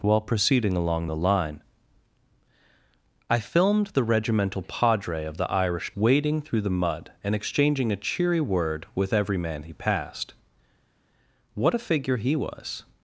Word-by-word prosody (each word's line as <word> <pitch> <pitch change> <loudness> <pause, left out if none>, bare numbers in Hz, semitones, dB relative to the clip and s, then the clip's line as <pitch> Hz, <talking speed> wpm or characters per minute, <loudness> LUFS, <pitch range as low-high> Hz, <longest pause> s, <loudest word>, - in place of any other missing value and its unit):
While 105 +1 +4
proceeding 110 -1 +2
along 85 -1 -1
the 80 - -3
line, 85 -3 0 1.7
I 120 - +4
filmed 195 - +3
the 140 -9 +1
regimental 110 -4 +1
padre 100 -8 0
of 80 0 -8
the - - -2
Irish 90 -2 0
Wading 145 +8 +3
through 130 -7 -1
the 100 -3 -1
mud 85 -1 -2
and 100 +1 0
exchanging 135 +3 +1
a 105 - 0
cheery 175 - 0
word 85 - -1
with 95 0 -1
every 105 -3 +1
man 80 -4 -4
he 80 +2 -13
passed. 75 - -3 1.2
What 135 - +2
a 235 0 -2
figure 135 -6 +1
he 130 +8 0
was! 150 - -5
105 Hz, 145 wpm, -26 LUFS, 90-135 Hz, 1.7 s, While